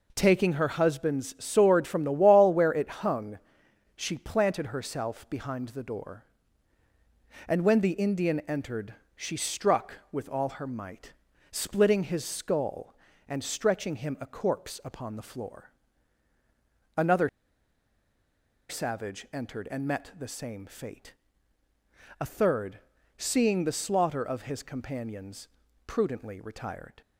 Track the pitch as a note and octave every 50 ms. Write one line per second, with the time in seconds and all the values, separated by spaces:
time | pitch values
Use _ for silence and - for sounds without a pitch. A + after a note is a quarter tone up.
0 | _ _ - - G3 G3 F#3 F#3 G3+ F3+ D#3 C#3+ D#3+ C#3+ - E3+ E3 E3 C#3+ C#3
1 | - D#3 C#3+ C3+ A#2+ - - - - - - G#3+ G3+ G3 F#3 F3 D3 - - E3+
2 | D3+ C#3 C#3+ D3 F#3 G#3 G3+ G3+ G3+ F#3+ E3 E3+ E3+ D#3+ - D3+ C#3 - - -
3 | - G#3 D3 A2+ G#2+ G#2 G#2 G2+ _ _ _ _ _ _ _ _ _ _ _ -
4 | - - F3 C#3 _ - - A3 G#3 G3 F#3 - D3+ A#2 B2 C3+ A#2 - - D3
5 | A2+ A#2 A#2 - - _ D3 A#2+ G2+ C#3 C3 B2+ B2+ A#2 A2+ C3+ B2 B2 A2+ G2
6 | - - F#2+ G#2+ _ _ _ _ _ _ _ _ _ _ _ _ _ _ _ _
7 | _ _ _ _ _ _ - - - - E3 F3 F3 G3+ A3 A3+ F#3+ G3 - -
8 | G3+ G3+ G3+ F3+ F3+ E3+ D#3 D3+ - - D3+ C#3+ C3 - B2 A2+ G#2 G#2 - -
9 | _ _ _ - - - E3 D3 - - - - - G3+ E3+ A#2+ - - - -
10 | _ _ - C#3 - - C#3+ C3+ C#3 C3+ - - D3 C3+ B2 A2 G2+ F#2+ F2+ -
11 | - - - _ _ _ _ _ _ _ - - - - - G3 G#3 G3+ G#3 G3+
12 | E3+ C3 F3 D#3+ C3+ - - - - - F#3 D3+ C3 - - - - - _ _
13 | _ _ _ _ _ - C#3 C#3 - - - - - G#3+ F#3+ - - F#3+ D#3 A2
14 | C3+ D3+ C3+ - B2+ - - - - F#3+ D3 - - - - - - B2+ - -
15 | C3 A2 G#2+ G#2+ - - - B2+ G#2+ F#2+ - - - - _ _ _ _ _ _
16 | _ _ _ _ _ _ _ _ _ _ _ _ _ _ _ _ _ _ _ -
17 | D#3+ E3 F3+ F3+ E3+ C#3+ _ _ _ _ _ _ _ _ _ _ _ _ _ _
18 | _ _ _ _ _ _ _ _ _ _ _ _ _ - - - D3+ B2 A2+ G2+
19 | A2 G2+ G2 - - _ - C#3 B2 - - A2+ G2 - C#3 C3+ C#3 C#3+ C#3+ -
20 | - - - D#3+ C3+ A#2 - - D3 A#2+ A2 G2 G2 - - - - A2 - _
21 | _ - _ _ _ _ _ _ _ _ _ _ _ _ _ _ _ _ _ _
22 | - - - _ D3+ - - - A3 F#3 C#3+ A2 G#2 F#2+ G2+ - _ _ _ _
23 | _ _ _ - - - - C4 A#3+ A3 G3+ F#3 E3 D#3 D3 - - - G3 F#3+
24 | F3 D#3+ C#3+ C#3 B2 - C3 B2 - C#3 C#3+ - - - C#3 C3 A#2 - C#3 B2
25 | A#2 A2+ G#2+ G2 F#2+ G2 G2+ - - _ _ _ _ _ _ _ _ - - -
26 | G#3+ - B2 A2+ - G#2+ G2 F#2+ G#2+ A2 - - - G#2 F2 - - - _ -
27 | _ _ _